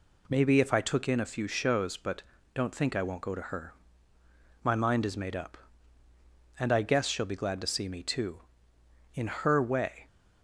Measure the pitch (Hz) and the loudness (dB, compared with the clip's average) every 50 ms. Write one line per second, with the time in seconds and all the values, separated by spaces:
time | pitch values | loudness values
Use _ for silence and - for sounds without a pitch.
0 | _ _ _ _ _ - 131 135 139 135 135 139 131 - - 110 - - - 131 | _ _ _ _ _ 0 2 4 6 8 8 6 6 6 2 2 2 2 0 0
1 | - - 127 120 107 - - - 104 101 - - - 131 123 107 95 90 - - | 0 0 0 0 -2 -4 -4 -6 -4 -4 -4 0 2 2 2 2 0 -2 -4 -6
2 | _ 98 92 - - - - _ _ _ _ - 127 113 - - 151 131 - 101 | _ -6 -6 -6 -10 -20 -20 _ _ _ _ -4 -4 -4 -2 -2 -2 0 0 0
3 | 95 92 92 - - - 95 90 - - - 87 80 80 - - - - _ _ | -2 -2 -4 -6 -4 -6 -6 -6 -6 -6 -8 -8 -8 -12 -20 -20 -20 -20 _ _
4 | _ _ _ _ _ - - - - - - _ - 127 117 110 113 117 120 117 | _ _ _ _ _ -20 -20 -20 -20 -20 -20 _ 0 0 2 2 2 2 2 2
5 | 107 104 95 104 95 92 92 92 82 - - - - - - - - - - - | 0 -2 -4 -4 -6 -6 -6 -6 -8 -10 -14 -20 -20 -20 -20 -20 -20 -20 -20 -20
6 | - - - _ - - - - - - - - 127 120 120 113 107 104 139 139 | -20 -20 -20 _ -20 -20 -20 -20 -20 -20 -8 -4 0 2 2 2 4 4 2 2
7 | 135 - - - 113 95 98 90 107 98 95 92 95 - - - 101 95 90 87 | 2 0 -4 -4 -4 -4 -4 -4 -2 -4 -4 -4 -4 -4 -4 -4 -4 -6 -8 -8
8 | 87 - - 131 113 92 82 87 - _ _ _ _ _ _ _ _ - - - | -6 -6 -4 -2 -4 -4 -6 -10 -18 _ _ _ _ _ _ _ _ -20 -20 -20
9 | - _ - 135 120 104 - - - 147 147 147 127 117 131 131 113 - - - | -20 _ -8 -6 -6 -4 -6 -2 0 2 2 2 2 2 0 -2 -2 -4 -6 -12
10 | - - _ _ _ _ _ _ | -20 -20 _ _ _ _ _ _